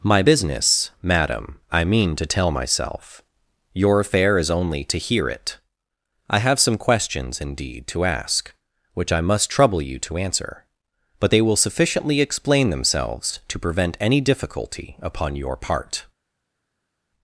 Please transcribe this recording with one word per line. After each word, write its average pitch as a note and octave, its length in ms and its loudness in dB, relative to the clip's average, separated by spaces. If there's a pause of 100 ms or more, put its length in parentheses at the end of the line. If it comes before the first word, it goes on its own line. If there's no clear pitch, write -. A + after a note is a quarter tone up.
"My G#2 200 4
business, F#2+ 720 2 (100)
madam, D#2+ 540 0 (160)
I E2+ 100 2
mean F#2 340 2
to - 100 -4
tell F2 260 0
myself; - 680 -6 (520)
your G2+ 260 4
affair G2 400 2
is D#2+ 100 0
only E2+ 360 0
to - 220 -4
hear F#2 220 0
it. - 300 -8 (720)
I G#2 80 2
have C3 220 2
some A2+ 180 2
questions, C#2+ 640 -2
indeed, C#2 480 -10
to E2+ 180 -2
ask, - 480 -4 (400)
which F2+ 180 -4
I E2 100 2
must G2 280 0
trouble A2 320 4
you C2 160 -6
to D#2+ 200 -8
answer, - 480 -6 (540)
but G2+ 120 2
they A2 100 6
will A2 160 4
sufficiently D3 640 0
explain C#3 520 2
themselves B1+ 760 -2
to - 120 -6
prevent F2 420 0
any B2+ 180 4
difficulty - 840 -4
upon D2 360 -4
your C2 180 -4
part. - 500 -6 (1200)